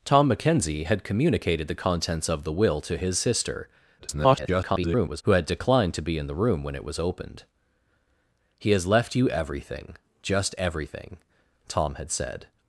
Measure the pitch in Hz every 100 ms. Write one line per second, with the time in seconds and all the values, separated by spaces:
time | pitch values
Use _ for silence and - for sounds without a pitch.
0 | - 143 147 110 151 165 80 76 78 107
1 | - 101 160 98 - 80 78 - 92 87
2 | - 82 - 80 78 80 107 76 - 82
3 | 92 90 127 113 - 64 - _ _ _
4 | - 73 131 131 - 90 - 95 85 85
5 | 90 73 - 92 78 85 - 127 95 101
6 | 80 78 71 73 120 80 71 69 58 82
7 | 87 - - - - _ _ _ _ _
8 | _ _ _ _ _ _ 107 101 87 110
9 | 120 123 127 80 80 71 - 50 - -
10 | _ _ - 98 98 - 90 82 73 -
11 | - - _ _ _ _ - - 78 71
12 | - - 62 - - _